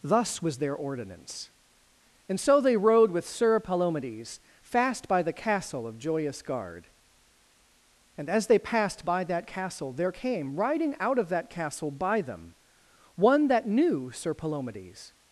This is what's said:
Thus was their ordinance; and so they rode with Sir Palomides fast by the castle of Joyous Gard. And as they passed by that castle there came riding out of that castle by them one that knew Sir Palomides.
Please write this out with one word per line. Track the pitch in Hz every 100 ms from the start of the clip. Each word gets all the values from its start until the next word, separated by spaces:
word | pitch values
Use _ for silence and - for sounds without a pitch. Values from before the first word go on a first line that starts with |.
Thus | 147 220 214 -
was | 170 127
their | 143 143
ordinance; | 139 131 98 87 69 - - _ _ _ _ _ _ _ -
and | 190
so | - 285
they | 262 226
rode | 214 226 220
with | 170 -
Sir | - 226 220
Palomides | 202 180 180 156 135 110 117 - _ _
fast | - 240 254 226 -
by | 185
the | 165
castle | - 220 202 - 139 113
of | 113
Joyous | 147 160 151 139
Gard. | - 131 92 85 - _ _ _ _ _ _ _ _ _ _ _ _ -
And | 143
as | 208 208
they | 208
passed | - 233 202 - -
by | 180
that | 180 175 -
castle | 190 185 - 139
there | 127 180
came | 175 254 220 139
riding | 143 233 311 320 -
out | 202 254
of | 170
that | 175 -
castle | 165 156 - 151
by | 139 185 220
them | 131 90 82 - _ _ _ _ _
one | - 208 285 294
that | 240 220
knew | 220 339 165 127
Sir | - 170
Palomides. | 151 160 151 127 101 92 - - _ _